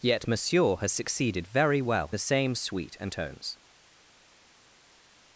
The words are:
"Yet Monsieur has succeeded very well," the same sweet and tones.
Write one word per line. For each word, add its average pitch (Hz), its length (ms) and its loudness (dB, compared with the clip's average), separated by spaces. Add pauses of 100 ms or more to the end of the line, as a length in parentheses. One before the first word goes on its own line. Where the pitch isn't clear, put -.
"Yet 117 260 2
Monsieur 117 500 4
has 101 140 0
succeeded 95 560 -2
very 143 340 2
well," 110 320 0
the 104 80 -4
same 135 360 0
sweet 90 440 -4
and 98 140 -6
tones. 73 500 -8 (1800)